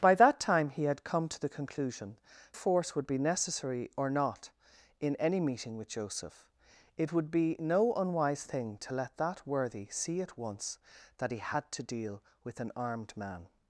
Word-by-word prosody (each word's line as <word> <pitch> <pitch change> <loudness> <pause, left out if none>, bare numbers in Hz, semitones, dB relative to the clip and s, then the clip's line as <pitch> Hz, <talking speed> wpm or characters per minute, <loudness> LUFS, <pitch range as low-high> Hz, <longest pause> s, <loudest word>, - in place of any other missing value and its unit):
By 185 0 +10
that 245 +8 +10
time 165 -7 +5
he 150 +2 -2
had 145 -1 +1
come 165 -2 0
to - - -6
the 145 -1 -4
conclusion 125 -7 -5 0.4
force 180 -3 +2
would 145 -2 -1
be 135 -1 0
necessary 145 -5 +1
or 135 -1 +1
not 135 -6 0 0.5
in 145 -2 +1
any 180 +4 +3
meeting 120 -6 -2
with 110 - -10
Joseph, 105 -4 -6 0.5
it 160 -1 0
would 165 -2 +1
be 165 -1 +3
no 185 +9 +4
unwise 160 -7 +1
thing 115 -7 -4
to 130 - -7
let 130 0 -4
that 170 +4 -2
worthy 125 -7 -2
see 175 +2 -1
at 180 -8 -8
once 110 -3 -5 0.4
that 125 -1 -2
he 120 - -4
had 150 +6 -2
to 140 - -4
deal 110 -4 -6 0.2
with 120 +1 -9
an 115 -3 -4
armed 115 -3 -4
man. 95 -4 -9
140 Hz, 185 wpm, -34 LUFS, 120-165 Hz, 0.5 s, By